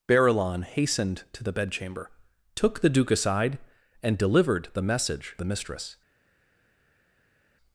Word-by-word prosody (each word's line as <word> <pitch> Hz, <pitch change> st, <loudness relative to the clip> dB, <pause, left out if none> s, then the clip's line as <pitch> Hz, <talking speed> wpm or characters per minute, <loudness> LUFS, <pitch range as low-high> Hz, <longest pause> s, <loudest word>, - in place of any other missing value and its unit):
Barillon 110 Hz, -8 st, +4 dB
hastened 110 Hz, -7 st, -1 dB
to 125 Hz, -, -12 dB
the 100 Hz, -4 st, -4 dB
bedchamber, 95 Hz, -2 st, -5 dB, 0.4 s
took 215 Hz, +1 st, +1 dB
the 170 Hz, -, +6 dB
Duke 130 Hz, -4 st, +3 dB
aside, 110 Hz, +5 st, +1 dB, 0.4 s
and 110 Hz, -3 st, +1 dB
delivered 100 Hz, -, +3 dB
the 100 Hz, -, -3 dB
message 115 Hz, +6 st, -2 dB
the 90 Hz, -, -7 dB
mistress. 100 Hz, +2 st, -6 dB
110 Hz, 115 wpm, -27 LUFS, 95-125 Hz, 0.4 s, the